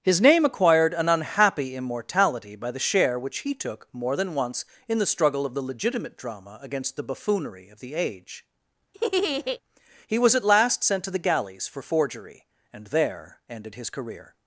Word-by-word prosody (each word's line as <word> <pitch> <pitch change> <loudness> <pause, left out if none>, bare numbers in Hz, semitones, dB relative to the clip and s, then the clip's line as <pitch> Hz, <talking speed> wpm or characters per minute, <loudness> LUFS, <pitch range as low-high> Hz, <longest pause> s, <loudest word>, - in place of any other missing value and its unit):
His 185 0 +4
name 305 +5 +8
acquired 165 - +4
an 165 0 -1
unhappy 165 -4 +3
immortality 120 - -1
by 120 +4 -6
the 135 - -9
share 130 - +2
which 135 +2 -6
he 280 - -4
took 110 - -8
more 125 +2 -3
than 190 0 -3
once 125 -4 -3 0.2
in 225 0 0
the 210 - +1
struggle 145 -6 +2
of 135 - -6
the 140 - -3
legitimate 205 - -4
drama 105 -4 -11
against 135 -1 -5
the 145 - -6
buffoonery 135 - -4
of 105 0 -24
the 125 +3 -11
age. 175 +3 -5 1.6
He 225 +1 -1
was 240 +1 +6
at 255 - +1
last 215 +4 +5
sent 190 -3 +2
to 195 - -4
the 190 - -2
galleys 95 - -2
for 140 - -11
forgery, 155 -3 -3 0.3
and 105 0 -16
there 95 - -2
ended 110 -2 -12
his 120 -1 -7
career. 125 -5 -11
140 Hz, 180 wpm, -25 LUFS, 120-195 Hz, 1.6 s, name